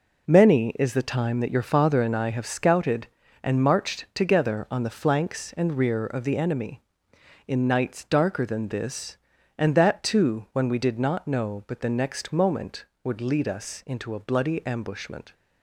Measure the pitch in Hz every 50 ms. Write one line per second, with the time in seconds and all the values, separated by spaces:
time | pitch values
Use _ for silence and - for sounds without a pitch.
0 | _ _ _ _ _ - 156 185 214 220 170 120 113 117 - - 139 127 - 131
1 | 123 - - 127 117 117 117 120 120 - 123 127 117 - - 147 147 156 147 127
2 | 117 117 113 110 113 113 110 120 113 - - - - 165 170 180 - 139 117 117
3 | 117 _ _ _ _ _ _ _ - 131 131 131 131 139 165 202 - - - -
4 | - _ _ - 196 175 196 175 147 117 107 107 - _ 127 127 117 113 - -
5 | - 156 139 143 165 180 - - - - - - 170 170 151 131 131 120 113 110
6 | 110 - - 131 117 139 135 131 160 180 160 127 110 113 131 - _ _ _ _
7 | _ _ _ _ _ - - _ _ - 135 127 127 127 127 127 127 - - -
8 | - _ - 147 160 190 190 - 127 107 113 110 110 101 107 104 104 131 - -
9 | - - - _ _ _ _ _ _ _ _ - 156 156 143 151 165 202 - -
10 | - - - 214 185 127 110 113 107 _ _ 135 131 123 123 120 120 127 113 113
11 | 131 139 165 - - 151 139 123 113 104 104 101 - - 123 _ - 117 120 120
12 | 131 135 - - - - 151 160 185 196 180 - - - - - - _ _ _
13 | _ 127 117 101 120 127 143 151 143 110 95 104 - - - - _ - 131 110
14 | - 117 110 104 98 - 127 127 131 151 165 156 - 131 120 117 107 101 98 -
15 | - - - 78 - - _ _ _ _ _ _